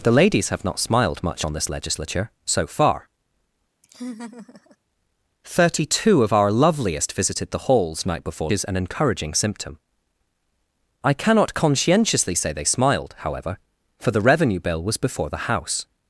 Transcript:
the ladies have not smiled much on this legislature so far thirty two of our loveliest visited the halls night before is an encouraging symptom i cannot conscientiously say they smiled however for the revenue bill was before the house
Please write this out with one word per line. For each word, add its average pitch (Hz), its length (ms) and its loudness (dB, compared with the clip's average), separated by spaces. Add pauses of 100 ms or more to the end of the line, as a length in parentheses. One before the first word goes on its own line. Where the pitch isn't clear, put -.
the 117 80 4
ladies 131 380 4
have - 160 -4
not 92 140 -2
smiled 110 420 0
much - 240 -4
on 78 80 -2
this 76 180 -6
legislature 78 600 -6 (140)
so 85 220 -2
far 131 420 0 (2250)
thirty 170 400 2
two 160 400 4
of 101 80 0
our 104 180 4
loveliest 120 640 0
visited - 380 -4
the - 140 -6
halls 90 400 0
night 82 200 -4
before 80 260 -6
is 101 140 0
an 95 120 -4
encouraging 90 580 -2
symptom 92 420 -4 (1300)
i 143 100 2
cannot 214 400 2
conscientiously 160 800 2
say 82 180 -2
they 73 140 -8
smiled 117 540 0
however 80 400 -6 (400)
for - 120 0
the 104 120 2
revenue 131 360 4
bill 82 240 -2
was 104 140 -4
before - 320 -4
the - 160 -8
house - 400 -4 (240)